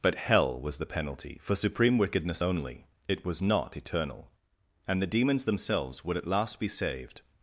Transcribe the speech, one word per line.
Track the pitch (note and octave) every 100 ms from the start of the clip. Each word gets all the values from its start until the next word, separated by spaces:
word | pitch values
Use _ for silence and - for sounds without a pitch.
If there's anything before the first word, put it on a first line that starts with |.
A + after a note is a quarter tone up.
But | F#2
hell | - - G#2+ C#2 B1+
was | D2 -
the |
penalty | - - D2 C#2 - -
for | -
supreme | G2+ G2+ - A#2+ B2
wickedness | F#2+ F#2 E2 E2
only: | F2+ F2 C2+ A#1+ - _ -
it | F#2+
was | F2+ D#2
not | F#2+ G#2 A#1+ D2+
eternal; | - E2+ D2+ G#1+ - _ _ _ _ _ -
and | F#2
the | F#2+
demons | A2+ C3 C#3
themselves | - G2+ - G2 C2 C2
would | F2 E2+
at | C#2+
last | G2 A2 -
be | G#2
saved.... | - F2 B1+ B1+ - _ _